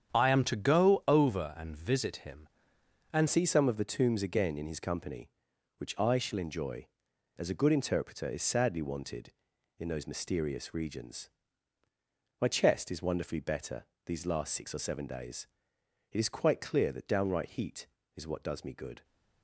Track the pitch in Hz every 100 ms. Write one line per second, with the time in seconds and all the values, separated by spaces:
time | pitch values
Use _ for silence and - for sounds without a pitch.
0 | _ 117 131 135 123 107 101 160 190 196
1 | - 151 143 95 76 82 80 76 85 131
2 | 101 - - 71 76 _ _ _ _ _
3 | _ 156 156 170 175 156 139 107 104 -
4 | 123 110 98 - 92 73 78 80 - 87
5 | - 64 - _ _ _ _ _ - -
6 | 107 127 - 101 82 80 69 60 - _
7 | _ _ _ - 85 85 147 151 - 85
8 | - - 71 62 - 120 123 82 71 69
9 | 67 60 - _ _ _ _ _ 82 78
10 | 73 69 - 90 76 65 - 85 80 69
11 | 60 - - _ _ _ _ _ _ _
12 | _ _ _ _ 123 - 160 - - 85
13 | 90 87 85 80 73 76 - 60 _ _
14 | - 82 85 80 73 - - 76 - 71
15 | 67 64 62 - - _ _ _ _ _
16 | _ 101 110 - 160 - - 147 82 65
17 | - 101 98 87 76 - 98 - - _
18 | _ - 78 76 82 73 69 62 65 58
19 | _ _ _ _